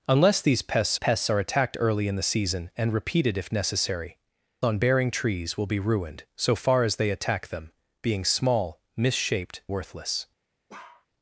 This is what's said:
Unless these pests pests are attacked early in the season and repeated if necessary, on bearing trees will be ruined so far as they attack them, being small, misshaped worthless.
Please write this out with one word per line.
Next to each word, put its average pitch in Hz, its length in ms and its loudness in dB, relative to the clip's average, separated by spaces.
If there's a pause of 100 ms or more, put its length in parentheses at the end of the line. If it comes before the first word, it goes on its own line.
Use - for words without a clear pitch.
Unless 156 340 6
these 135 200 4
pests - 380 0
pests - 360 0
are 104 100 2
attacked 127 400 -2
early 104 280 2
in 98 80 -2
the 95 60 -2
season 92 560 -2
and 113 160 0
repeated 110 440 0
if - 140 -6
necessary, 95 680 -2 (460)
on 110 160 2
bearing 127 340 2
trees 92 480 -2
will 104 80 0
be 101 140 0
ruined 95 440 -2 (120)
so - 180 2
far 127 300 2
as 110 120 0
they 107 140 0
attack 98 380 -4
them, 80 240 -10 (300)
being 101 220 0
small, 113 560 0 (160)
misshaped 113 760 -2
worthless. - 560 -6 (960)